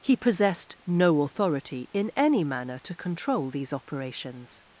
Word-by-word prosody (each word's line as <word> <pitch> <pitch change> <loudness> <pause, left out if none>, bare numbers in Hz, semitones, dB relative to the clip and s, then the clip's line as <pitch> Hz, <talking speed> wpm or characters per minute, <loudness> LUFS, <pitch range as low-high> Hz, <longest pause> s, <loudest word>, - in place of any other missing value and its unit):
He 265 -2 +4
possessed 205 -7 +3
no 175 -3 +5
authority 140 -4 -1
in 205 +3 0
any 280 - +4
manner 125 -3 -4
to 180 +6 -7
control 175 - -2
these 140 0 -5
operations. 130 -3 -6
155 Hz, 140 wpm, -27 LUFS, 130-200 Hz, -, no